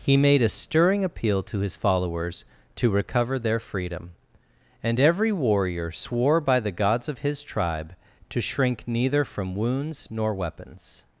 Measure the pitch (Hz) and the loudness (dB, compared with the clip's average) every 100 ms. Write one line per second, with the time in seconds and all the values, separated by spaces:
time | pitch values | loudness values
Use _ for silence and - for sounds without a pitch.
0 | - 139 143 143 113 - - 160 175 202 | 4 4 6 4 4 0 0 2 4 2
1 | 190 - 113 98 92 104 98 - 104 92 | -2 -2 0 0 0 -2 -2 0 0 2
2 | 90 85 85 - - - _ - 120 101 | 0 -2 -4 -6 -14 -20 _ -2 2 2
3 | - 123 120 131 113 113 - 98 90 85 | 0 -2 -2 -2 0 -2 -2 -6 -4 -8
4 | 87 - _ _ _ _ _ _ 117 117 | -10 -18 _ _ _ _ _ _ -2 4
5 | 143 175 220 196 123 101 92 87 82 - | 4 4 0 2 2 4 2 0 -4 -4
6 | - 120 131 160 151 127 104 87 101 120 | -4 0 2 2 2 0 0 0 0 0
7 | - 139 143 147 - 110 85 80 80 87 | -2 -4 -4 -4 -6 -2 -2 -2 -8 -14
8 | _ _ - - - - 127 123 - 117 | _ _ -6 -4 -2 0 0 0 -2 0
9 | 127 143 143 - 95 92 117 135 151 151 | 2 0 -2 -4 -4 -2 0 -2 -4 -8
10 | - 110 110 95 85 - - - - - | -8 -2 -2 0 -4 -6 -16 -14 -14 -14
11 | _ _ | _ _